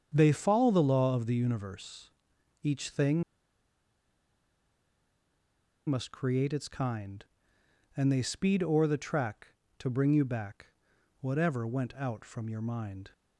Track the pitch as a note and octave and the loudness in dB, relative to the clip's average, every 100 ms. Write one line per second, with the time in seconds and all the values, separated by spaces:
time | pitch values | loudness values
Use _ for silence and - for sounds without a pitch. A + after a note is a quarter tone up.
0 | _ D3 D#3 C#3+ - G#3+ B3+ F#3 C#3 C3 | _ 4 6 4 2 4 6 6 4 4
1 | C3 B2+ A2+ A#2+ B2 A#2 G2+ F#2 - - | 4 2 0 0 0 -2 -6 -12 -16 -20
2 | - _ _ _ _ _ D3+ C#3 - - | -20 _ _ _ _ _ -4 -4 -6 0
3 | C#3+ D#3+ E3+ _ _ _ _ _ _ _ | 2 2 -2 _ _ _ _ _ _ _
4 | _ _ _ _ _ _ _ _ _ _ | _ _ _ _ _ _ _ _ _ _
5 | _ _ _ _ _ _ _ _ - C3 | _ _ _ _ _ _ _ _ -4 -4
6 | - - C3 B2+ C#3 C#3+ - - C3 A2+ | -6 -6 -2 0 0 -4 -8 -6 -4 -4
7 | G2 G2 - _ _ _ _ _ _ - | -8 -14 -18 _ _ _ _ _ _ 0
8 | C#3 C3+ A#2+ - F#3+ G3 E3 D#3 D#3 D3 | 2 2 -2 -2 0 2 2 2 2 0
9 | - D#3+ A#2 - - _ _ _ C3+ B2 | -2 -2 -2 -8 -20 _ _ _ -4 0
10 | C#3 D3+ C3+ A#2 G2+ - - _ _ _ | 4 4 2 -4 -6 -14 -20 _ _ _
11 | _ _ C3 C#3 E3+ B2+ A#2 C3 B2 C3 | _ _ -4 0 0 -2 -4 -4 -4 -6
12 | C3+ A2 - A#2+ A2 A2 A2+ A#2+ G#2+ G2 | -6 -6 -12 -10 -8 -4 -4 -4 -6 -10
13 | G2 _ _ | -14 _ _